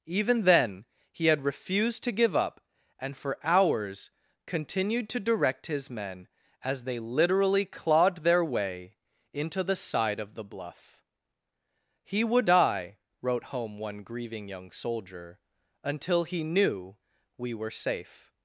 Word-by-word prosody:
Even 210 +7 +1
then 120 - +5 0.3
he 165 - -1
had 155 -3 +5
refused 200 - 0
to 245 - +1
give 230 -5 +2
up - - 0 0.4
and 135 +1 -7
for 135 0 -4
hours 150 - +2 0.3
continued 195 - -1
to 245 - +1
direct 200 - +1
his 145 -3 -2
men 95 -6 -8 0.4
as 130 -1 -2
they 125 -1 -4
literally 185 - +3
clawed 170 +2 +3
their 170 +2 +4
way 95 - -4 0.4
into 160 +6 -2
the 195 +1 0
side 110 - +2
of 105 0 -8
the 110 - -8
bluff. 100 - -15 1.0
"He 205 +3 0
would 235 -3 +3
die," 100 - +4 0.2
wrote 125 -1 -1
home 115 -5 -7
one 105 -1 -8
grieving 115 -1 -8
young 95 -1 -11
soldier, 95 -7 -5 0.4
"until 165 +5 0
he 170 0 -4
knew 155 - 0 0.4
we 120 -1 -5
were 110 0 -6
safe." - - -4
140 Hz, 140 wpm, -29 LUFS, -, 1.0 s, then